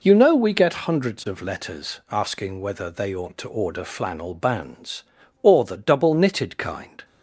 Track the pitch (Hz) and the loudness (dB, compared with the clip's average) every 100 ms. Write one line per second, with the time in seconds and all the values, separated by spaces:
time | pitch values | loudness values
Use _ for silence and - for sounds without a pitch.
0 | 190 202 277 311 220 202 175 - - 160 | 8 8 8 6 2 2 2 2 -2 -2
1 | 127 104 - 92 92 95 - 80 - - | -2 -6 -10 -8 -10 -10 -10 -12 -12 -16
2 | _ 104 - - 98 95 98 101 90 85 | _ -4 -4 -6 -10 -6 -8 -8 -10 -6
3 | 101 92 90 - - 113 92 78 - - | -6 -6 -8 -12 -10 -4 -4 -6 -12 -8
4 | 104 82 85 85 127 110 69 62 - - | -6 -6 -10 -4 -2 -2 -8 -16 -16 -18
5 | _ _ _ _ 208 170 110 92 131 139 | _ _ _ _ 6 6 4 -4 0 2
6 | 165 156 190 - 95 - 85 73 - - | 4 4 2 0 -8 -8 -10 -10 -16 -20
7 | _ _ | _ _